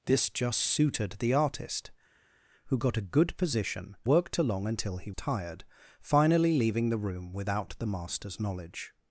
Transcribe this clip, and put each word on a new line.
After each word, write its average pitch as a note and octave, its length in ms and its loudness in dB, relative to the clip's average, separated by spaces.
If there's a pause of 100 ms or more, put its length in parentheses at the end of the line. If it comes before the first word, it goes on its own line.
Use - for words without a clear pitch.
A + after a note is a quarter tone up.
This - 260 2
just A#2+ 280 -2
suited C3 540 0
the A#2+ 220 0
artist, - 560 -2 (760)
who C3 120 0
got A#2 200 2
a G2+ 100 -2
good E3+ 300 4
position A2+ 580 -2 (100)
worked E3 300 4
along G#2 300 0
until G#2+ 300 -2
he G2+ 160 -8
tired, F2+ 520 -6 (340)
finally D#3+ 600 4
leaving A2+ 300 2
the A2+ 100 0
room F2+ 340 -4
without G2+ 460 -2
the A2+ 80 -4
master's F2+ 520 -6
knowledge. F2+ 540 -6 (180)